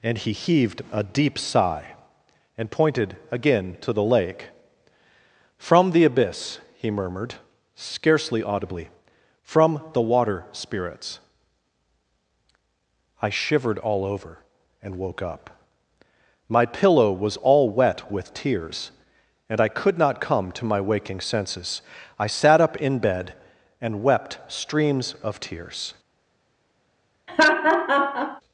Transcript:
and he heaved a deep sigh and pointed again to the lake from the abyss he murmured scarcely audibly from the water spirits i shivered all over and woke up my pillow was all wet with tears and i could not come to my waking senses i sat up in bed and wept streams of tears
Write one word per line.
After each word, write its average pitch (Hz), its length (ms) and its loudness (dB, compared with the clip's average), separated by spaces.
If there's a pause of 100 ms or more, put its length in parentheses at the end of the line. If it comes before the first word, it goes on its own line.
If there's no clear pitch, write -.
and 117 140 -2
he 110 160 -4
heaved 131 480 2 (100)
a 107 120 -2
deep 143 340 -2
sigh 87 560 -2 (640)
and 113 140 -8
pointed 123 460 0 (140)
again 120 500 0
to 123 120 -4
the 104 100 0
lake 104 460 0 (1080)
from 180 340 4
the 165 120 6
abyss 123 560 0 (180)
he 113 120 -4
murmured 101 460 -6 (400)
scarcely - 680 0
audibly 101 460 -6 (540)
from 160 500 2
the 123 80 0
water 113 500 0
spirits - 680 -10 (2000)
i 107 80 -2
shivered 127 480 -2
all 104 260 -2
over 98 360 -6 (420)
and 98 140 -12
woke 90 260 -8
up 85 300 -10 (960)
my 120 160 4
pillow 131 460 4
was 101 260 -4
all 135 320 4
wet 107 420 0
with 98 220 -6
tears 87 580 -6 (560)
and 113 140 0
i 110 80 4
could 180 300 -2
not 143 240 0
come 101 300 0
to - 120 -10
my 107 160 0
waking 98 400 -4
senses - 640 -6 (360)
i 104 80 0
sat 151 360 6
up - 160 0
in 135 200 -2
bed 92 360 -2 (480)
and 107 200 -6
wept 127 440 0
streams 147 760 -2
of 107 180 -6
tears - 540 -12 (2500)